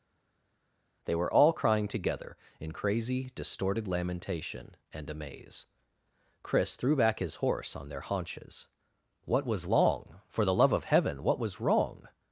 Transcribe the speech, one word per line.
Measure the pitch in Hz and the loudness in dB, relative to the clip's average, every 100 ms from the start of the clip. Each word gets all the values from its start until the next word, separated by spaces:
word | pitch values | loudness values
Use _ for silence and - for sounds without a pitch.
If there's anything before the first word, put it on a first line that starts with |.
| _ _ _ _ _ _ _ _ _ _ | _ _ _ _ _ _ _ _ _ _
They | - | -2
were | 85 87 | 0 4
all | 123 151 | 6 6
crying | 160 120 107 104 | 4 2 2 0
together, | 104 85 73 - - - _ | -2 -2 -2 -8 -16 -20 _
in | 80 | -8
crazy, | - 101 110 113 127 131 | -4 -2 0 -2 -4 -4
distorted | - 73 - 95 101 107 | -6 -6 -2 -2 -2 -2
lamentation | 90 90 90 - 85 - 65 58 - _ | -2 0 -4 -4 -4 -6 -10 -12 -18 _
and | 80 76 | -10 -8
amaze. | 78 71 69 - - - _ _ _ _ _ _ _ | -6 -8 -10 -12 -14 -14 _ _ _ _ _ _ _
Chris | - 127 95 | 0 2 2
threw | - 123 143 | 0 0 4
back | 113 - | 2 2
his | 85 - | -4 0
horse | 131 69 - | 0 0 -4
on | - 71 | -8 -6
their | 71 | -8
haunches. | - 98 82 - - - - _ _ _ _ _ | -2 -2 -2 -10 -10 -12 -12 _ _ _ _ _
What | - 127 | 0 0
was | 139 101 | 0 -2
long? | 87 117 170 67 - - _ | 2 4 4 2 -8 -20 _
For | - | 2
the | 98 | 4
love | 95 135 | 6 4
of | 95 | 4
heaven, | - 156 131 69 | 4 2 2 0
what | 87 139 | -2 0
was | 113 - | -2 -2
wrong? | 120 220 73 52 - _ _ | 0 2 0 -6 -20 _ _